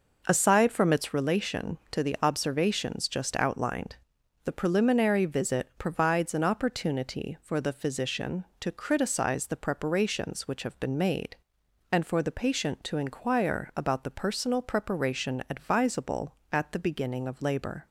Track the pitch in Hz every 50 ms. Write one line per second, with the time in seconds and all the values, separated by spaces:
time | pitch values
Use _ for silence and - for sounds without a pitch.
0 | _ _ _ _ _ - 180 - - 202 196 208 226 240 - - 196 165 156 151
1 | - - - 143 135 147 170 208 - - - - - - 165 - _ _ - 165
2 | 143 139 139 - - 151 151 - - 151 135 147 170 208 202 - - - - -
3 | - - - - 131 - - - - 135 - - 127 123 - - - - - -
4 | _ _ _ _ _ _ _ _ _ - - - - 175 175 196 226 247 247 240
5 | 226 214 202 202 190 160 143 139 135 - 131 127 - _ _ _ - - - -
6 | 160 160 165 170 170 - - 156 156 175 214 - - 247 - - - 165 143 131
7 | 131 - - - - - 165 - _ - 165 151 143 143 139 - - 147 135 131
8 | 131 127 - - 110 127 156 185 180 _ _ _ - 180 - - - - 294 294
9 | 269 - - - - - 131 147 - - - - - - 143 - - 156 170 185
10 | 214 208 - - - - - - - - 135 - - 120 - _ - 131 135 143
11 | 185 190 151 - - - - _ _ _ _ _ _ _ _ _ _ _ - 170
12 | 165 - 175 165 160 156 - - - 262 262 - - 156 127 - - - - 151
13 | 143 135 - - - 240 254 247 208 156 - - - - _ - 147 139 131 131
14 | - 131 - - - 196 220 - - 247 247 254 247 - - 214 - - 202 156
15 | 139 131 127 - - 139 131 127 - _ 135 - - - 185 226 254 247 - -
16 | 131 - - - - 147 _ _ _ _ - 151 151 - - 180 - 175 147 -
17 | 135 127 127 127 131 131 127 - 135 143 139 135 - - - - - _